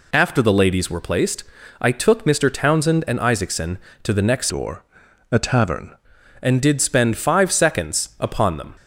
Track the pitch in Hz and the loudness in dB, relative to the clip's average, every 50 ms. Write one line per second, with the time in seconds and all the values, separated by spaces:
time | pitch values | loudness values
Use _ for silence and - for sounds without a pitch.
0 | _ _ - 147 170 - - 135 117 110 98 98 98 95 90 92 85 - 87 85 | _ _ 0 0 0 2 0 2 2 4 4 4 4 2 2 0 -4 -4 -6 -10
1 | - - 85 92 160 202 - - - - - - - - - - - 120 127 - | -6 -4 -2 -2 0 -2 -4 -10 -12 -20 -20 -20 -20 -20 -12 -2 -2 -2 -2 2
2 | - - 214 220 - 156 147 - - 135 - - - 143 156 160 147 165 160 160 | 2 2 2 4 2 0 0 2 0 0 0 0 0 2 2 2 2 2 0 0
3 | 160 - 120 - - 120 120 98 92 - - - 82 85 92 - - - - _ | 0 -2 -4 -2 0 0 0 0 -2 -6 -6 -6 -6 -6 -6 -8 -12 -20 -20 _
4 | - - 107 101 98 110 127 - - - - 69 62 52 69 - _ _ _ - | -4 -2 0 2 2 2 0 0 -2 -6 -4 -4 -6 -8 -10 -12 _ _ _ -20
5 | _ _ _ _ _ _ 120 117 - - - 123 110 90 73 50 - - - _ | _ _ _ _ _ _ 0 0 0 2 0 0 2 0 -2 -6 -8 -18 -20 _
6 | _ _ _ _ _ - - - - 127 127 127 127 147 147 131 - - - 127 | _ _ _ _ _ -20 -20 -4 0 0 0 2 2 2 2 2 -2 0 2 2
7 | 117 117 107 - - 147 156 190 196 180 - - 170 156 - 110 82 76 78 - | 2 2 0 0 0 0 2 2 2 2 2 2 2 2 0 -2 -6 -4 -4 -6
8 | - - _ - - 110 - - 113 95 82 71 62 - - - _ | -6 -6 _ -8 -8 -6 0 0 0 0 0 -4 -10 -14 -18 -20 _